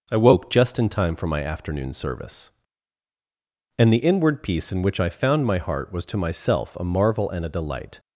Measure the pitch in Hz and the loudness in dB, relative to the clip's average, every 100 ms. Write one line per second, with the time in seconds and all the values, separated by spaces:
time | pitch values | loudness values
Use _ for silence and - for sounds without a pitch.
0 | _ 110 117 113 - 120 123 - 110 - | _ 4 6 6 4 2 2 0 -2 0
1 | 87 82 87 76 71 78 - 73 65 65 | -2 -2 -4 -2 -4 -6 -6 -6 -6 -6
2 | 71 62 - - - _ _ _ _ _ | -8 -8 -10 -16 -20 _ _ _ _ _
3 | _ _ _ _ _ _ _ - 113 113 | _ _ _ _ _ _ _ 4 4 6
4 | 147 190 160 139 - 82 - 92 95 - | 4 4 2 0 -4 -4 -2 -2 -2 0
5 | 87 - 131 151 123 92 - 71 - 87 | -4 0 0 2 0 -2 -2 -6 -4 -8
6 | - 104 85 82 - 85 53 - 90 90 | -6 -4 -4 -2 0 0 -2 -6 -2 2
7 | 107 110 104 90 82 85 76 65 - - | 2 2 -4 -4 -4 -4 -4 -6 -10 -20
8 | _ | _